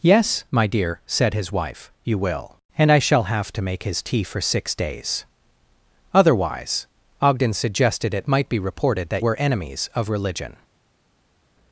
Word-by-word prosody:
"Yes, 205 +6 +5
my 115 -4 +3
dear," 95 -6 -1
said - - +1
his 105 -3 -4
wife, 90 -8 -6
"you 110 -3 -1
will. 95 -3 -4 0.2
And 155 -1 +5
I 150 - +9
shall 145 -3 +4
have 105 -2 -3
to 105 - -6
make 95 -2 -5
his - - -2
tea - - -2
for - - -6
six - - 0
days." - - -4 0.9
"Otherwise," 150 - +3 0.3
Ogden 130 -4 +3
suggested, 105 0 +1
"it 100 - -4
might 140 -1 +2
be 120 - 0
reported 95 - -2
that 115 - -2
were 115 -1 +1
enemies 105 - -2
of 115 -2 -2
religion." 100 -4 -4
110 Hz, 160 wpm, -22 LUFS, 95-135 Hz, 0.9 s, I